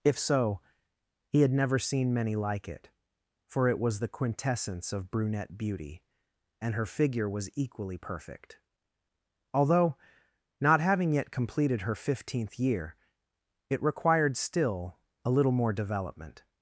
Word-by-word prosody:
If 145 -3 +4
so, 115 - +1 0.7
he 145 - +5
had 140 -3 +6
never 135 0 +3
seen 130 0 0
many 115 -3 0
like 105 -1 -3
it, - - -12 0.6
for 130 -2 +2
it 125 - +1
was 115 -3 -1
the 120 - -2
quintessence 115 -8 -3
of 95 -2 -6
brunette 105 -5 -3
beauty, 95 -7 -7 0.6
and 115 -1 -2
her 115 0 -1
figure 120 -4 0
was 100 -1 -5
equally 110 -10 -5
perfect; - - -12 0.9
although, 160 +2 +4 0.6
not 155 +2 +7
having 185 -3 +3
yet 140 -2 0
completed 125 -1 0
her 110 +1 -2
fifteenth 120 -5 -4
year, 105 -11 -1 0.7
it 135 -1 -1
required 150 -2 +3
still 100 - -1 0.3
a - - +2
little 135 0 +5
more 120 -3 +2
development. 100 -7 -6
120 Hz, 135 wpm, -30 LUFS, 105-140 Hz, 0.9 s, not